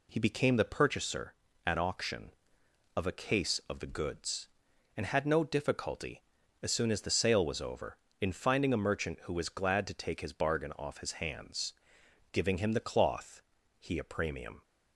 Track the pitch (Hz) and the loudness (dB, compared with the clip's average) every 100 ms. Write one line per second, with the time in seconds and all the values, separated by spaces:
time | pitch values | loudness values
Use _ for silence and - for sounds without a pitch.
0 | _ 120 110 - 131 120 98 - 143 - | _ 0 0 4 4 6 2 4 2 2
1 | - - 58 _ _ _ - 82 90 - | -4 -6 -8 _ _ _ -2 0 0 -2
2 | - 58 55 _ _ _ _ _ _ - | -6 -6 -12 _ _ _ _ _ _ -4
3 | 87 - - 110 80 - - 71 71 76 | -4 -6 0 0 2 -4 -6 -8 -6 -4
4 | 73 58 - - - _ _ _ _ - | -4 -4 -8 -8 -10 _ _ _ _ -8
5 | 101 139 147 156 156 143 - - - 65 | -2 0 4 2 2 0 0 -2 -4 -6
6 | 64 - _ _ _ _ - - 117 104 | -8 -12 _ _ _ _ -4 0 2 0
7 | - - 113 110 78 69 65 62 57 - | 0 2 4 4 4 0 -6 -6 -10 -14
8 | _ _ 98 90 131 131 139 117 101 101 | _ _ -4 0 2 4 4 2 2 0
9 | - 80 - 87 80 - 95 98 104 - | -2 -6 -4 -2 -2 -2 2 2 0 -6
10 | - 82 80 - 80 80 73 - 71 - | -6 -4 -6 0 2 2 -2 -8 -8 -8
11 | 85 - 80 - - - - _ _ - | -10 -6 -6 -6 -10 -8 -8 _ _ -20
12 | - _ _ - 90 85 107 113 - 117 | -20 _ _ 0 2 2 2 0 0 4
13 | 82 57 - - _ _ _ _ - 78 | 4 2 -10 -20 _ _ _ _ -6 -4
14 | - - 80 69 57 58 _ _ _ | -4 -4 -4 -4 -10 -14 _ _ _